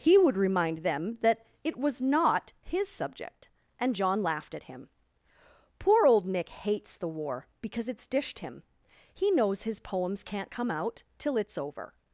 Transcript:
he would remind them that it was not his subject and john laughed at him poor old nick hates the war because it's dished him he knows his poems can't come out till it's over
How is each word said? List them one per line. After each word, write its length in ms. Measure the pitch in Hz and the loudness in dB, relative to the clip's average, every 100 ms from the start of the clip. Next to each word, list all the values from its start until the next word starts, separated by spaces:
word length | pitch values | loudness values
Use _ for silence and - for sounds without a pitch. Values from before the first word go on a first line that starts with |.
he 160 | 320 392 | 8 8
would 180 | 339 | 6
remind 440 | 190 190 185 165 160 | 4 2 2 0 0
them 400 | 170 143 180 233 | -2 -2 -4 0
that 240 | 226 226 _ _ | 2 2 _ _
it 140 | 320 240 | -6 -2
was 240 | 285 - | -2 0
not 520 | 262 294 311 160 - _ | 0 2 2 0 -4 _
his 300 | - 370 403 | -6 -4 -4
subject 600 | - 147 - - _ - _ _ _ | -4 -8 -8 -14 _ -20 _ _ _
and 200 | 254 190 | -4 0
john 260 | 190 202 | 0 0
laughed 320 | 180 156 - | -2 -4 -6
at 120 | 151 | -14
him 260 | - 127 - _ _ _ _ _ _ _ _ _ | -12 -16 -18 _ _ _ _ _ _ _ _ _
poor 280 | 381 440 | 4 6
old 220 | 311 220 180 | 8 6 2
nick 220 | 185 - | -4 -4
hates 480 | - 208 208 - - | -8 -4 -4 -4 -8
the 100 | 170 | -6
war 400 | 160 151 127 - _ | -6 -6 -6 -8 _
because 260 | 220 233 226 | -8 -6 -6
it's 180 | 220 | -8
dished 360 | - 262 - - | -2 -2 -2 -10
him 240 | 151 117 _ _ _ _ _ | -12 -14 _ _ _ _ _
he 180 | - 392 | -4 2
knows 320 | 349 208 196 | 2 2 0
his 160 | 226 214 | -4 -6
poems 460 | - 190 180 202 | -6 -4 -4 -6
can't 260 | - 202 - | -6 -8 -8
come 180 | - 240 | -6 -4
out 360 | 156 202 - _ _ | -2 -6 -8 _ _
till 200 | 294 240 | -2 -2
it's 200 | 202 - | -4 -6
over 380 | 143 - 156 _ _ | -8 -10 -16 _ _